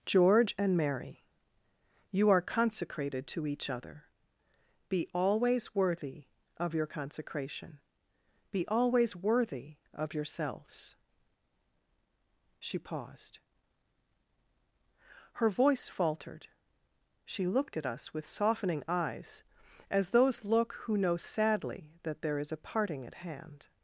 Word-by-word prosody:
George 200 +4 +7
and 195 -2 +3
Mary, 145 -6 -2 0.9
you 205 +2 +4
are 185 -2 +8
consecrated 170 - -2
to 160 -3 -4
each 145 -1 -3
other! 135 +3 -8 0.8
Be 180 -3 0
always 215 +6 +2
worthy 165 -7 0 0.3
of 170 -1 -3
your 155 -1 +1
consecration; 150 0 -7 0.7
be 180 -3 -1
always 240 0 +4
worthy 180 - 0 0.2
of 155 0 -5
yourselves." 150 -1 -6 1.6
She - - -4
paused. - - -10 1.9
Her 225 -2 +3
voice 260 +5 +3
faltered. 160 -4 -3 0.8
She 185 - -3
looked 265 +7 0
at 155 -4 -3
us 125 +4 -6
with 155 0 -6
softening 205 -8 0
eyes, 170 -8 -3 0.5
as 195 -2 +2
those 245 -1 +5
look 230 +2 +3
who 220 -2 0
know 180 -4 +2
sadly 210 -5 -1
that 155 -2 -5
there 150 -2 -1
is 145 +2 -4
a - - -5
parting 160 - -3
at - - -14
hand. 155 -3 -11
175 Hz, 115 wpm, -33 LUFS, 150-215 Hz, 1.9 s, are